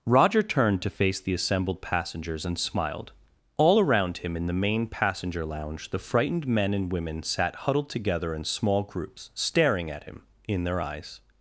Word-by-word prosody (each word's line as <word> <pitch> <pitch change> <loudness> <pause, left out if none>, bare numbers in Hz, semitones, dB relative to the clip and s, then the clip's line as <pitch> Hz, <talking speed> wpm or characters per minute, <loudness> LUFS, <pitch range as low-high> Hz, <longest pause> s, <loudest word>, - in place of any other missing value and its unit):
Roger 130 - +7
turned 120 - +2
to 105 - -2
face 95 0 +1
the 95 0 -3
assembled 95 0 0
passengers 80 -1 -4
and 85 -1 -3
smiled. 85 +1 -3 0.5
All 170 +8 +7
around 105 - +3
him 85 -1 -5
in 85 +1 -3
the 85 - -2
main 105 +5 +1
passenger 90 -6 -2
lounge, 75 0 -8
the - - -2
frightened 170 -5 0
men 105 -5 +2
and 95 -2 -2
women 80 -2 -4
sat - - -1
huddled 145 +1 0
together 90 - -2
in 80 0 -7
small 100 0 +1
groups, 100 - -9
staring 115 - +2
at 75 - -10
him, - - -15 0.2
in 100 -5 -1
their 90 0 -1
eyes. 75 -2 -7
95 Hz, 180 wpm, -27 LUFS, 85-110 Hz, 0.5 s, Roger